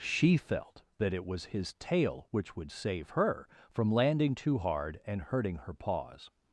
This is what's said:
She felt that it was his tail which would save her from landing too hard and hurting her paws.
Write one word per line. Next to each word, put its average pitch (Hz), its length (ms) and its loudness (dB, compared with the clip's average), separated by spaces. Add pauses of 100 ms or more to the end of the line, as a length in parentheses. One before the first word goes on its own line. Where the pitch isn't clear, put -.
She 170 320 6
felt - 460 -2 (160)
that 98 160 0
it 90 120 -4
was 92 200 -4
his 98 280 -4
tail - 580 -2
which 104 240 -2
would 80 160 -8
save 92 420 -4
her 170 380 0 (220)
from 107 200 2
landing 139 460 4
too 139 220 0
hard 80 460 -2
and 101 180 -4
hurting 101 340 -2
her 80 180 -10
paws. 65 560 -6 (220)